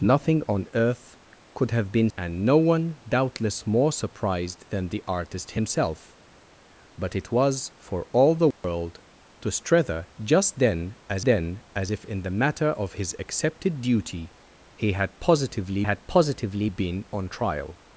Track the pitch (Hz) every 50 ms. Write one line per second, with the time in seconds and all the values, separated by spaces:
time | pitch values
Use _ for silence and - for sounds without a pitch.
0 | 101 101 131 143 - - 160 156 - - 104 98 90 - - 113 117 120 123 -
1 | - - - - - - - - - - - - 131 110 113 117 107 98 107 113
2 | 113 110 - - 90 87 85 90 98 120 143 160 160 165 165 160 165 170 156 -
3 | - 113 123 127 135 127 - - 117 107 - - - 107 104 117 139 156 147 -
4 | - - - - - 101 92 90 90 90 90 - - - - 98 92 85 107 104
5 | - - 92 90 85 - - 90 - - - - 110 - - 165 127 85 80 -
6 | - - - - - - - - - - - - - - - - - - - -
7 | 95 90 - 98 92 - 113 120 135 139 135 135 - - - - - - 98 90
8 | - - - 120 135 151 165 165 170 151 - _ - 90 85 85 85 85 - -
9 | - - _ _ _ _ - - - 107 - - - - 165 170 151 - 82 80
10 | 82 - - - 110 104 147 185 190 - - 127 127 113 90 82 85 95 107 -
11 | - - 101 98 104 127 117 92 82 82 90 107 - - - 101 95 92 104 -
12 | - - 110 95 87 92 92 104 127 147 147 - 156 151 - - 104 92 - -
13 | 98 82 - - - - - - - 156 - - - 190 160 135 120 123 120 110
14 | - - - 85 82 - - - - - - _ - - - - 113 104 92 98
15 | 98 92 - - - - 170 147 135 123 - 117 92 92 95 101 101 104 101 -
16 | - - - 180 160 151 135 - - 101 95 101 104 107 92 - 98 87 87 95
17 | 110 - - 101 92 90 - - 117 101 78 73 69 - - - - - -